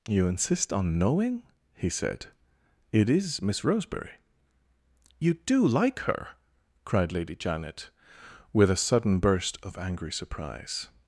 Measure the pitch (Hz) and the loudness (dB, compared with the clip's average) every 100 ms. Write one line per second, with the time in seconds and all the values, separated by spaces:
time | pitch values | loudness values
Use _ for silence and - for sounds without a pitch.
0 | - 101 90 92 - 180 - 98 90 82 | 2 2 2 0 -2 -2 0 -2 0 2
1 | 95 165 240 240 - _ _ - 90 - | 2 2 0 -4 -10 _ _ -6 -4 -2
2 | - - - _ _ _ _ _ _ 110 | -4 -6 -14 _ _ _ _ _ _ 2
3 | 104 165 190 - 95 98 135 214 - - | 4 2 0 -4 -4 -2 0 -2 -4 -8
4 | - - _ _ _ _ _ _ _ _ | -10 -18 _ _ _ _ _ _ _ _
5 | _ _ 165 165 - 262 175 120 247 - | _ _ 0 0 0 4 4 4 2 0
6 | - - - - _ _ _ _ - 104 | -6 -6 -8 -18 _ _ _ _ 0 0
7 | 85 87 82 - 92 80 78 - - _ | 2 -2 -6 -6 -4 -4 -6 -14 -18 _
8 | _ - - - - 107 98 92 - 120 | _ -20 -20 -20 -2 4 4 4 2 2
9 | 113 92 98 92 - - 98 92 92 90 | 4 2 4 2 -2 -10 -14 -10 -8 -6
10 | 78 - - - 73 55 - - - _ | -8 -10 -10 -10 -10 -10 -10 -10 -10 _